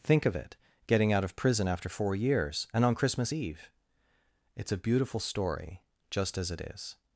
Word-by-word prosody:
Think 155 0 +4
of - - +2
it - - -9 0.3
getting 110 -2 +5
out 100 -1 +3
of 95 -1 -6
prison 110 -8 +3
after 90 0 -3
four 100 +1 -2
years, 110 - 0
and 115 +2 +3
on 120 -1 +5
Christmas 130 +1 +1
Eve! 150 - -7 0.8
It's - - -7
a 105 - 0
beautiful 120 +4 0
story 95 -3 -3 0.3
just 95 -2 -1
as 90 -2 -2
it 85 - -7
is. - - -10
105 Hz, 185 wpm, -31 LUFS, 95-120 Hz, 0.8 s, getting